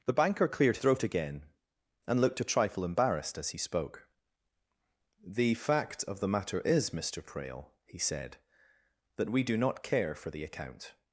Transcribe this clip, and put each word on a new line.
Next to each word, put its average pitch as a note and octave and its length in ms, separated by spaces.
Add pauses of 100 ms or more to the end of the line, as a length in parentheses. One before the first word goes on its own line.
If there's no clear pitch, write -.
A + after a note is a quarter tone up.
The C3 60
banker F3 340
cleared C3 300
throat C3 260
again, D2 420 (640)
and A#2+ 140
looked B2+ 180
a B2 60
trifle G2+ 400
embarrassed F2 520
as D#2 120
he E2 80
spoke. - 500 (1120)
"The A2+ 340
fact - 500
of G2 160
the G2+ 120
matter G2 280
is, D#3 320
Mister D#2+ 280
Prale," C2 440 (200)
he - 120
said, C#2 400 (800)
"that G#2 120
we B2+ 140
do A#2 140
not B2+ 260
care F#2 320
for - 140
the D2+ 160
account." - 480 (200)